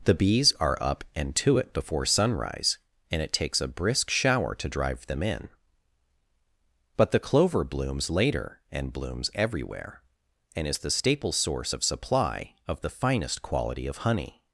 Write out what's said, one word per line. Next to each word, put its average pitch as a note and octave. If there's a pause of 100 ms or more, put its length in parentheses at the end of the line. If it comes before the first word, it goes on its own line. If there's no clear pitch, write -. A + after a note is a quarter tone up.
The G2+
bees G#2
are C2+
up C#2 (120)
and C#2
to C#3
it -
before D2+
sunrise, G2 (320)
and E2
it D2+
takes -
a C2+
brisk F#2
shower A#2+
to -
drive C2+
them C2+
in. F#2 (1500)
But A2
the A2+
clover C#3+
blooms C2+
later E2 (100)
and C2+
blooms B1+
everywhere, G2 (520)
and D#2
is C#2+
the D2+
staple C#3
source C2
of -
supply E2+ (100)
of D#2+
the D#2
finest B2
quality B1+
of C#2
honey. A2 (120)